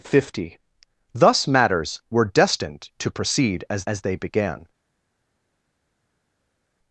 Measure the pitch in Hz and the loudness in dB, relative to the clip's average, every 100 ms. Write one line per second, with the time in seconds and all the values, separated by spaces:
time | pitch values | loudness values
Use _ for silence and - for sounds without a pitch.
0 | - 143 131 - 85 - _ _ _ _ | 2 0 0 -10 -10 -14 _ _ _ _
1 | _ 117 180 247 - 131 113 90 76 - | _ 4 4 4 0 2 4 0 -4 -12
2 | _ 117 110 147 196 - 82 71 - _ | _ 0 2 4 2 0 -6 -10 -20 _
3 | - - 107 - 120 90 - 101 101 104 | -8 -4 -4 0 -2 -2 -6 -6 -6 -6
4 | 101 92 92 107 101 73 82 _ _ _ | -6 -6 -4 -2 -2 -6 -16 _ _ _
5 | _ _ _ _ _ _ _ _ _ _ | _ _ _ _ _ _ _ _ _ _
6 | _ _ _ _ _ _ _ _ _ | _ _ _ _ _ _ _ _ _